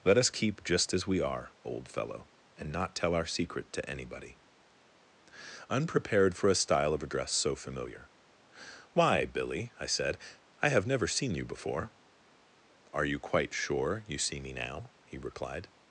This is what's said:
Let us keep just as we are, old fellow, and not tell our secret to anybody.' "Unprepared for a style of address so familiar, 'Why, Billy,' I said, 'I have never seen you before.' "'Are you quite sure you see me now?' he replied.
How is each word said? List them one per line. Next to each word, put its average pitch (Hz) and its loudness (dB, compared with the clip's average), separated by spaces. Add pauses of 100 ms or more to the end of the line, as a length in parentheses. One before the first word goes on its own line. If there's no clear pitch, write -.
Let 98 8
us 127 4
keep - -2
just - 2
as 92 0
we 95 2
are, 64 -4 (120)
old 62 -6
fellow, 53 -6 (300)
and 73 -8
not 90 -2
tell 85 2
our 85 2
secret - -4
to - -4
anybody.' 64 -10 (1300)
"Unprepared 110 4
for 101 4
a 92 6
style 76 2
of 73 -4
address 71 -2
so - 0
familiar, 62 -12 (840)
'Why, 123 6
Billy,' 64 -4
I 69 -6
said, 69 -2 (460)
'I 147 4
have 110 4
never 131 2
seen 120 0
you 65 -4
before.' - -6 (1000)
"'Are 73 0
you 71 0
quite - 0
sure 73 -2
you 71 -6
see - -4
me 67 -8
now?' 65 -8 (160)
he - -12
replied. 65 -8 (220)